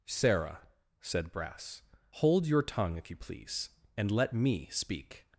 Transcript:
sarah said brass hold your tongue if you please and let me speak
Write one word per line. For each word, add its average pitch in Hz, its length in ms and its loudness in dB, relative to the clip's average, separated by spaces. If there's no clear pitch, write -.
sarah 82 600 0
said 85 320 -2
brass - 520 -10
hold 165 320 4
your 151 160 4
tongue 90 340 -2
if - 120 -12
you 85 60 -10
please - 540 -10
and 104 160 0
let 120 220 2
me 117 380 2
speak - 560 -8